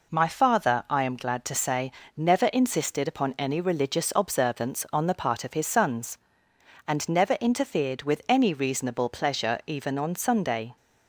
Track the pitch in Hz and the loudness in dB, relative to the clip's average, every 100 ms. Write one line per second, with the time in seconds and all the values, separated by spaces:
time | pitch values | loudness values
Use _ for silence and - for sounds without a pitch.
0 | _ 160 165 - 262 226 127 120 - 143 | _ 0 0 4 4 4 2 0 0 0
1 | 131 127 127 123 - 135 - 127 131 - | 0 -2 -4 -4 -4 -4 -2 -2 -4 -10
2 | - - 160 185 247 254 247 165 - - | -18 -2 4 4 4 2 2 2 -2 -2
3 | 139 - 135 - 139 151 180 160 139 165 | -4 -2 -4 -2 -2 0 0 0 0 0
4 | - - 202 - 123 - 120 - - 151 | 0 0 0 0 0 0 -4 -4 -4 -2
5 | 165 185 131 117 - 156 156 233 185 117 | 0 0 -2 -2 -4 -6 0 2 2 -2
6 | 117 - _ _ _ _ _ - - 151 | -8 -14 _ _ _ _ _ -14 -4 -4
7 | - 170 196 - 240 240 277 170 135 135 | 0 2 2 2 0 0 0 -2 -2 -2
8 | 143 147 - 262 240 139 135 131 127 120 | -2 -2 2 4 4 2 -2 0 -4 -2
9 | 120 - 151 135 113 - - 147 139 139 | -2 0 -2 0 -2 -2 -4 -6 -4 -4
10 | 156 175 - 226 147 113 113 - _ _ | -4 -2 0 0 0 -4 -6 -14 _ _